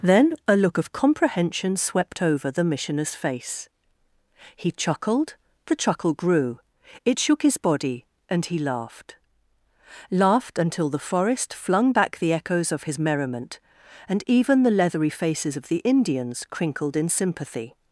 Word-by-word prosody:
Then 215 - +7
a 205 -1 +6
look 190 -4 +2
of 165 - -2
comprehension 195 - +1
swept 180 0 -1
over 145 -5 +1
the 175 +7 0
Missioner's 150 -1 -2
face. 130 -7 -5 0.9
He 175 - -3
chuckled, 215 - -1 0.3
the 325 - +1
chuckle 200 - 0
grew, 145 -8 0 0.4
it 245 0 +2
shook 300 0 +3
his 290 -3 +4
body, 140 -8 -2 0.2
and 175 -3 0
he 170 -1 -3
laughed 125 -6 -6 0.9
laughed 195 +5 +3
until 165 -2 0
the 150 - -3
forest 190 - -1
flung 225 +8 +2
back 205 -2 +2
the 170 - 0
echoes 170 +1 0
of 150 -3 -3
his 155 -2 -6
merriment, 140 -6 -3 0.5
and 195 +2 -2
even 255 +2 +5
the 245 - +5
leathery 175 -6 +2
faces 155 -2 -3
of 140 - -10
the 165 - 0
Indians 150 - 0
crinkled 150 -3 -4
in 155 +1 0
sympathy. 145 - -2
170 Hz, 145 wpm, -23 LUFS, 150-200 Hz, 0.9 s, Then